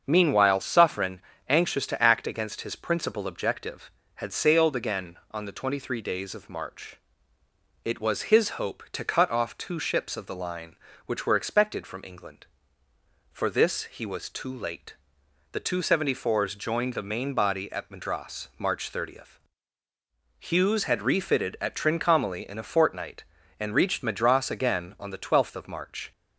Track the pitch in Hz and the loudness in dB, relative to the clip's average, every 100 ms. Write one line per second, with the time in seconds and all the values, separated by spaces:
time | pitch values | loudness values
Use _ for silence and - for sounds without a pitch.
0 | - 170 170 107 101 95 - - 170 - | 4 4 6 6 6 4 4 6 6 4
1 | 92 92 - _ - 147 175 139 - 135 | -4 -4 -16 _ 2 2 2 -2 -4 4
2 | 117 113 131 113 110 - 107 - - 170 | 4 4 0 -4 -6 -6 -10 -10 -2 -2
3 | - 104 95 87 107 123 95 71 - _ | -2 -4 -6 -2 -2 -2 -8 -10 -20 _
4 | _ - 104 - 156 165 160 131 113 98 | _ -10 -8 2 4 6 4 2 -2 -4
5 | 90 85 _ 110 104 - 131 139 - 120 | -6 -16 _ -8 -6 -4 -4 -4 -4 -4
6 | 101 92 98 107 - 85 78 - - - | -2 -4 -6 -10 -10 -8 -8 -10 -16 -18
7 | _ _ _ _ _ _ _ _ 113 113 | _ _ _ _ _ _ _ _ -4 -2
8 | 110 104 - 220 214 - 104 - - - | 0 -2 6 4 4 -2 -4 -4 -12 -6
9 | - - 175 120 117 - - 170 - 170 | 0 2 4 2 0 -4 -6 -4 0 -2
10 | - 110 98 92 90 85 82 _ - - | -2 -10 -8 -6 -4 -6 -10 _ -20 -20
11 | - 117 - 104 - - 208 98 - 95 | -6 -4 2 2 4 2 2 -2 -8 -12
12 | - 90 82 76 - _ _ _ _ _ | -12 -14 -14 -16 -20 _ _ _ _ _
13 | _ _ _ - 110 107 170 - - - | _ _ _ -4 -2 2 2 2 -10 -8
14 | 107 90 - - 131 127 85 87 - - | -6 -6 -8 -10 -10 -8 -8 -8 -16 -20
15 | _ _ _ _ _ - - 185 - 160 | _ _ _ _ _ -6 -4 -4 2 2
16 | 147 127 120 110 98 98 - 117 127 113 | 2 0 2 2 2 -2 -2 -2 -2 -4
17 | 98 110 139 123 101 95 98 - - 95 | -6 -4 -2 0 0 0 -4 -8 -8 -10
18 | 98 82 73 - - _ 95 92 - 92 | -4 -4 -6 -14 -14 _ -2 -2 -4 -6
19 | 82 - - _ _ _ _ _ _ _ | -6 -10 -20 _ _ _ _ _ _ _
20 | _ _ _ _ - 175 190 214 - 113 | _ _ _ _ -2 2 2 0 0 0
21 | 104 185 - 131 95 - 104 - 156 165 | 2 0 2 0 0 -4 -8 -2 -2 0
22 | 170 160 107 90 104 107 - 165 160 90 | 2 2 2 -4 -8 -10 0 2 2 0
23 | 80 - - _ _ _ 107 113 180 - | -10 -12 -20 _ _ _ 0 2 2 0
24 | 117 98 120 131 - 107 127 95 87 - | -4 2 4 4 0 -2 0 0 -4 -10
25 | 98 95 - 147 127 95 - 82 73 - | -10 -8 2 2 2 -6 -10 -10 -10 -10
26 | - _ _ | -12 _ _